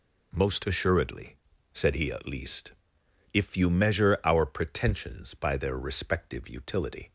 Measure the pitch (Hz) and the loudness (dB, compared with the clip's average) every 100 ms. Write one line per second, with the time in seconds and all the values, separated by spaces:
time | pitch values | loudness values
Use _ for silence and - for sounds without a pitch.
0 | _ _ _ 85 101 - - 90 92 90 | _ _ _ 0 2 2 0 0 4 2
1 | 69 - - _ _ _ _ - 78 67 | 2 -6 -16 _ _ _ _ 0 0 0
2 | 69 55 - 67 58 - - _ _ _ | -4 -6 -8 -8 -4 -6 -6 _ _ _
3 | _ _ _ 101 - 92 90 87 107 101 | _ _ _ -2 0 2 2 4 2 4
4 | 104 - 80 82 73 - 85 - - - | 4 4 4 4 2 -2 -6 0 0 0
5 | - 57 - - 78 69 67 64 65 - | -6 -12 -12 -4 -2 -2 -2 -4 -4 -4
6 | - 82 _ 60 - 60 - 98 78 - | -2 -4 _ -12 -10 -10 -4 -4 -4 -8
7 | - | -14